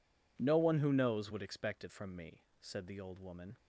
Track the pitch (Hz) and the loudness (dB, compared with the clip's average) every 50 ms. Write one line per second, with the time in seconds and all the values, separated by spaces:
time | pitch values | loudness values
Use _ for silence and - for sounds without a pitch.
0 | _ _ _ _ _ _ _ - 117 139 156 165 165 165 160 151 143 147 139 135 | _ _ _ _ _ _ _ 0 2 4 6 6 6 6 4 4 4 4 4 6
1 | 131 123 110 107 104 101 104 101 101 - - - - 107 101 _ - 90 - - | 4 4 2 0 -2 -4 -6 -6 -6 -8 -8 -4 -4 -4 -4 _ -10 -12 -10 -10
2 | 104 95 90 90 82 82 - - _ _ _ _ - - - 104 92 90 101 98 | -10 -8 -8 -10 -10 -12 -14 -18 _ _ _ _ -16 -8 -8 -8 -6 -6 -10 -10
3 | 95 92 92 92 95 92 87 87 90 98 113 _ _ | -8 -10 -10 -10 -10 -12 -10 -10 -12 -12 -14 _ _